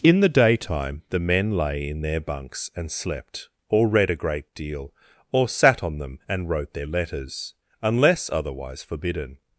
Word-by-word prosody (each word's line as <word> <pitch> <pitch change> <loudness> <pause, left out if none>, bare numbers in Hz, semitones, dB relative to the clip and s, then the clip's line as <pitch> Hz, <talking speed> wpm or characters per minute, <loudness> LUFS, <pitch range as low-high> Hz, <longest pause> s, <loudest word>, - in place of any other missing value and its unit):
In 170 +4 +9
the 200 -1 +7
daytime 90 - +3
the 90 - +1
men 90 +5 +2
lay 70 -6 -1
in 75 +1 -6
their 80 +1 -2
bunks 70 -4 -7
and 85 -3 -7
slept, - - -6 0.2
or 110 +2 +5
read 105 -3 +4
a 85 - 0
great 75 -2 -5
deal, 75 -2 -9 0.4
or 130 0 +4
sat 120 -1 +5
on 80 -3 -4
them 70 -1 -10
and 90 -3 -3
wrote 75 -4 -3
their 70 - -7
letters. 75 -5 -5 0.3
Unless 125 +10 +4
otherwise 70 -4 -5
forbidden 70 -6 -6
80 Hz, 170 wpm, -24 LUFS, 70-105 Hz, 0.4 s, In